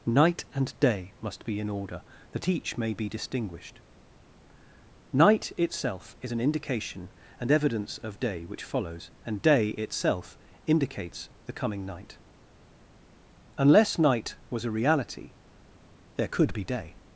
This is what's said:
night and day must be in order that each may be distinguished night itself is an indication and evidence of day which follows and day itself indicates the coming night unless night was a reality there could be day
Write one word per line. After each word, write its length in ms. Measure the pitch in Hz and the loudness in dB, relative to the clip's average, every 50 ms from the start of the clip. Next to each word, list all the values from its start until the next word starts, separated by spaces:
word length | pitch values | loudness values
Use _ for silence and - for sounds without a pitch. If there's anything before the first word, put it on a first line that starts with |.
| - | 0
night 400 | 120 117 131 156 175 170 - - - - | 2 4 6 4 4 2 -2 -10 -8 -2
and 240 | 139 135 135 - - | -2 -2 -2 0 2
day 340 | 143 123 110 95 92 95 - - | 2 2 2 0 -6 -12 -12 -8
must 240 | 113 107 - - - | -8 -8 -8 -6 -6
be 140 | - 104 104 | -6 -4 -4
in 100 | 107 104 | -4 -4
order 320 | 104 101 98 95 90 85 - - - - - - | -4 -4 -6 -6 -10 -12 -12 -16 -20 -20 -20 -8
that 180 | - 123 - 185 | -8 -2 0 0
each 280 | 185 160 - - - | -2 0 -2 -6 -4
may 160 | - 113 113 107 | -2 -2 -2 -2
be 140 | - 110 | -2 -4
distinguished 760 | 101 - 107 - - - 127 113 98 87 80 - - - - - - - - - - - - - - - - - - - - - - - - - - - - - - | -4 -4 -8 -8 -6 -4 -4 -4 -4 -8 -10 -14 -16 -20 -20 -20 -20 -20 -20 -20 -20 -20 -20 -20 -20 -20 -20 -20 -20 -20 -20 -20 -20 -20 -20 -20 -20 -20 -20 -12 -2
night 400 | - 131 156 196 220 - - - - | 4 6 8 8 6 4 0 -8 -2
itself 580 | - 170 165 - - - 123 95 90 - - - - | -2 -2 -2 -2 -4 -4 -4 -4 -6 -10 -18 -16 -12
is 120 | - 110 | -6 -4
an 100 | 120 117 | -2 2
indication 720 | 117 143 151 156 - - 131 110 - - - 92 90 - - - - - - - | 2 2 0 0 -2 -2 -4 -4 -4 -8 -10 -10 -12 -12 -16 -20 -20 -20 -12 -8
and 100 | 123 117 | 2 2
evidence 460 | 147 156 147 139 117 107 104 - - - | 2 4 4 2 0 0 -4 -6 -8 -10
of 200 | - 110 104 - | -8 -10 -6 -4
day 260 | 131 110 95 85 85 | -4 -4 -4 -4 -8
which 180 | 87 104 - | -10 -10 -12
follows 480 | - - - 131 98 85 85 85 - - - - - | -10 -4 -4 -4 -2 -4 -8 -10 -14 -16 -20 -14 -8
and 160 | 120 110 98 | -6 -6 2
day 280 | - 156 147 123 107 107 | 4 4 6 6 4 0
itself 680 | - - 110 - - - - 160 107 92 - - - - - - - - - | -2 -4 -6 -6 -6 -2 0 0 0 -2 -4 -12 -20 -20 -20 -20 -20 -8 2
indicates 640 | - 156 160 139 135 - - 90 85 - - - - - - - | 2 4 4 4 0 -2 -8 -8 -8 -10 -14 -16 -16 -18 -16 -14
the 80 | - | -12
coming 320 | - - 131 113 104 101 95 | -8 -6 -4 -4 -4 -4 -6
night 340 | 98 90 85 107 - - - - - - - - - - - - - - - - - - - - - - - - - - - - - - | -8 -8 -10 -12 -18 -20 -20 -20 -20 -20 -20 -20 -20 -20 -20 -20 -20 -20 -20 -20 -20 -20 -20 -20 -20 -20 -20 -20 -20 -20 -20 -20 -14 -2
unless 400 | - 139 139 156 202 220 - - | 4 6 8 8 8 8 6 2
night 400 | - 160 143 127 117 95 - - - - - | 2 4 4 4 2 -2 -8 -12 -12 -10 -6
was 140 | 123 113 107 | -6 -4 -2
a 60 | 117 | -2
reality 600 | 107 110 117 139 160 147 113 - - - - - - - - - - - - - - - - - - - - - - | -2 0 2 2 2 2 0 -4 -10 -14 -14 -16 -18 -20 -20 -20 -20 -20 -20 -20 -20 -20 -20 -20 -20 -20 -20 -10 -4
there 120 | - 196 - | -4 -4 -2
could 240 | - - 160 - | 2 2 2 2
be 120 | - 107 98 | 2 -4 -4
day 320 | - 127 117 80 85 - - - - - | -4 -6 -6 -6 -10 -16 -20 -20 -20 -20